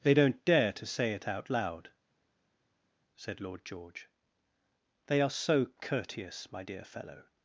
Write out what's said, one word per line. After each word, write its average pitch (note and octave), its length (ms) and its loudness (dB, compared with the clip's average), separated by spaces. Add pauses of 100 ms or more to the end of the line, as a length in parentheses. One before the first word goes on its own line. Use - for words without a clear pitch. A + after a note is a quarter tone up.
"They C#3+ 120 6
don't C#3 300 6
dare C#3+ 280 6
to - 120 -12
say A2+ 280 -2
it G2+ 140 -6
out G#2 200 -6
loud," F#2 440 -4 (1300)
said - 240 -12
Lord F#2 240 -10
George. F2 420 -14 (1000)
"They C#3+ 140 2
are C#3 100 0
so C#3+ 340 2 (160)
courteous, - 680 -6
my F#2+ 140 -12
dear F#2+ 220 -12
fellow." - 400 -16 (220)